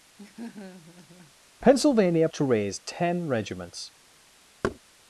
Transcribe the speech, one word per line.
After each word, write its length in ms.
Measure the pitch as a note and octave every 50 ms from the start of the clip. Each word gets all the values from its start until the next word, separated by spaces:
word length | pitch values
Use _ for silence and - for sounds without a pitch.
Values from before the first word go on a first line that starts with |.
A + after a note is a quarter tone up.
| _ _ _ - G3+ G3+ _ - A#3 A3+ G3 G#3 G3 F#3+ F3+ F#3 D#3 E3 F3 F3 F3+ _ E3+ F#3 E3+ C#3+ _ _ _ _ _ _
Pennsylvania 640 | - A3 C#4+ A#3+ - D4+ C4 A3 G3 F3 E3+ D#3+ D#3+ D#3 -
to 120 | - D3+
raise 320 | C3 A#2+ G#2+ G2+ G2+ F#2+
ten 500 | - _ - - - F3 E3+ F3 F3+ E3+
regiments. 640 | D3+ B2+ A2+ G2+ - G#2 F2+ F2 F2 - - - - _ _ _ _ _ _ _ _ _ _ _ _ _ _ - - - - _ _ _ _ _